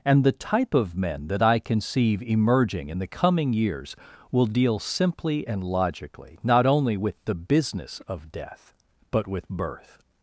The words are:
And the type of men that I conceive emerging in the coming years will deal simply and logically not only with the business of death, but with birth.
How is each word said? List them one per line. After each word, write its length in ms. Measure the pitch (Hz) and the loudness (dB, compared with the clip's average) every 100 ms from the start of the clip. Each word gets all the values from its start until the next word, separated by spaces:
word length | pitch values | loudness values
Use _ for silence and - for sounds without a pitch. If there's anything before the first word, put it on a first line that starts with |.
And 200 | 139 139 | 6 6
the 80 | 135 | 4
type 420 | - - 226 262 | 0 -2 0 2
of 220 | 143 98 | 0 0
men 320 | 87 90 71 73 | -2 -4 -4 -4
that 140 | 95 | 2
I 180 | 110 117 | 4 2
conceive 600 | - 110 - 135 113 101 | 0 -2 0 0 2 0
emerging 680 | 113 110 110 127 117 92 71 | 0 2 4 4 2 -2 -6
in 100 | 90 | -6
the 80 | 95 | -8
coming 460 | - 180 175 143 | 0 0 2 0
years 420 | 110 110 71 67 - - - - | 0 0 -2 -10 -18 -20 -20 -2
will 160 | 123 117 | 0 2
deal 320 | 113 127 104 | 2 0 0
simply 680 | - - 180 - 160 151 | -6 -2 -2 0 -4 -4
and 180 | 127 101 | -4 -6
logically 760 | 90 92 90 - 87 - 69 85 | -2 0 0 -2 -14 -16 -20 -6
not 240 | 113 123 127 | 2 4 4
only 300 | 147 131 101 | 2 2 0
with 260 | 101 - | -2 -4
the 100 | - | -6
business 680 | 87 85 151 143 95 - - - | -6 2 0 2 -8 -10 -16 -10
of 240 | 87 78 | -12 -10
death, 420 | - 69 - _ _ _ _ _ | -12 -12 -16 _ _ _ _ _
but 160 | 113 104 | -2 0
with 220 | 95 - | -6 -6
birth. 540 | 87 82 - - _ _ _ | -6 -4 -6 -18 _ _ _